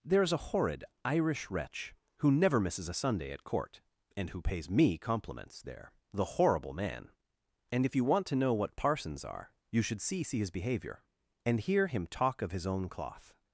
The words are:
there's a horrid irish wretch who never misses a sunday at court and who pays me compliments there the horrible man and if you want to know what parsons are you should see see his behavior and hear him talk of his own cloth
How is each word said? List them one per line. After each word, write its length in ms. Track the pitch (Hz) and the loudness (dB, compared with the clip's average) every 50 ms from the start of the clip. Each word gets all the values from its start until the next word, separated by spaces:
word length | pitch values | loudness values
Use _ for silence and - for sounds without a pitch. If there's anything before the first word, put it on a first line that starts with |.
| _ | _
there's 300 | 151 185 196 190 165 170 | 4 4 4 4 4 0
a 160 | - - - | -2 -2 -2
horrid 340 | - 202 143 87 73 67 - - _ _ _ | 0 0 2 0 0 -4 -10 -16 _ _ _
irish 460 | 127 143 165 160 160 143 - - - | 0 2 2 2 2 0 -2 -6 -4
wretch 420 | 95 85 - - - - - - - _ _ _ _ | -4 -4 -4 -4 -8 -10 -12 -12 -14 _ _ _ _
who 140 | _ - 147 | _ 4 6
never 280 | 139 147 190 190 147 117 | 6 6 6 6 4 4
misses 300 | 98 87 - - 87 82 | 2 2 0 -4 -6 -6
a 40 | 87 | -6
sunday 380 | - - 135 113 87 73 67 | -2 0 0 0 0 -2 -4
at 120 | 69 - _ | -8 -10 _
court 380 | - - 87 50 - - - _ _ _ _ _ _ _ | -4 -4 -4 -4 -4 -12 -20 _ _ _ _ _ _ _
and 140 | 101 92 85 | -6 -6 -6
who 100 | - 90 | -6 -4
pays 260 | - - 95 85 76 | -2 -2 -2 -2 -4
me 300 | 80 95 117 165 113 85 | 0 4 6 6 6 4
compliments 640 | 80 - - 113 110 - - 64 57 50 - - - | 0 -2 -2 -2 -2 -2 -8 -12 -12 -12 -14 -18 -16
there 320 | - 67 62 - - - _ _ _ _ | -14 -14 -14 -14 -16 -20 _ _ _ _
the 300 | - 98 95 - - - | -2 -2 -2 -2 2 4
horrible 320 | 180 160 92 78 69 71 67 | 4 4 4 2 0 -6 -6
man 360 | 80 101 92 62 62 - - _ _ _ _ _ _ _ _ _ _ _ _ | -4 -4 -4 -6 -8 -12 -16 _ _ _ _ _ _ _ _ _ _ _ _
and 140 | 123 127 127 | 0 0 0
if 100 | 131 - | 2 2
you 80 | 135 120 | 0 2
want 220 | 131 165 196 185 | 4 2 2 2
to 80 | - 151 | 0 0
know 160 | 131 131 131 | 0 2 2
what 240 | 117 104 101 - _ | 2 0 0 -2 _
parsons 480 | - - 143 156 143 - 80 73 67 - | -2 0 0 0 0 -4 -8 -8 -8 -8
are 300 | 53 50 50 - - _ _ _ _ | -10 -10 -10 -12 -14 _ _ _ _
you 140 | - 117 107 | 0 0 0
should 180 | - 117 101 | 0 -4 -4
see 220 | - - 196 185 151 | -4 -4 -4 -4 -4
see 160 | - - 113 | -2 -2 -2
his 100 | 107 90 | -2 -2
behavior 540 | - 95 87 123 127 104 - - - - _ _ _ _ _ _ _ _ _ | -4 -4 -2 -2 -2 -2 -4 -8 -12 -14 _ _ _ _ _ _ _ _ _
and 140 | 120 117 | 0 0
hear 300 | 110 - - 190 202 196 | 0 2 2 2 2 2
him 200 | 180 131 101 85 | 2 0 -4 -4
talk 340 | - - - 127 131 123 - | -4 -2 0 0 0 2 -2
of 100 | 110 87 | -4 -2
his 140 | 95 92 82 | -2 -2 -2
own 220 | 95 95 95 92 | 0 -2 -2 -2
cloth 480 | 87 - - 76 62 - - - - _ _ _ _ | -4 -6 -6 -8 -8 -8 -14 -20 -20 _ _ _ _